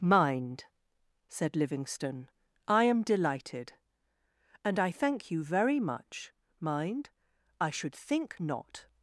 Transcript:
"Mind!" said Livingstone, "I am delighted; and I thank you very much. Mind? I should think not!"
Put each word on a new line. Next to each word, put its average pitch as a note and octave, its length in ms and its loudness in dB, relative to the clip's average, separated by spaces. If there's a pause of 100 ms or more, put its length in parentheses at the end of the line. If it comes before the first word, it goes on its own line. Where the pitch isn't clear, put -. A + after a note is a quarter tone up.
"Mind!" C3+ 600 4 (640)
said - 260 -4
Livingstone, C3+ 760 -4 (360)
"I A3 180 6
am A#3+ 180 4
delighted; C#3+ 720 -2 (920)
and G3+ 140 0
I F#3 100 2
thank - 420 -2
you E3 140 -2
very G#3+ 380 2
much. - 520 -6 (280)
Mind? E3 500 -4 (500)
I D#3 100 0
should - 260 -8
think - 420 -4
not!" - 520 -6 (140)